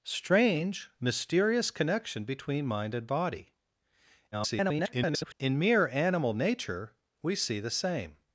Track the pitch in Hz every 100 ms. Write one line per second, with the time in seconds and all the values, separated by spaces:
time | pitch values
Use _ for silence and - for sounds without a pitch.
0 | - - - 190 240 156 180 196 - _
1 | 123 117 - 170 208 240 - - 156 214
2 | - - 107 135 - 143 139 104 107 120
3 | 113 143 175 - - _ _ _ _ _
4 | _ _ _ 104 107 113 190 151 175 123
5 | 139 143 - - 135 139 190 233 151 131
6 | 175 180 131 110 170 247 - 90 110 _
7 | _ _ 156 196 - 107 113 - 185 165
8 | 85 76 _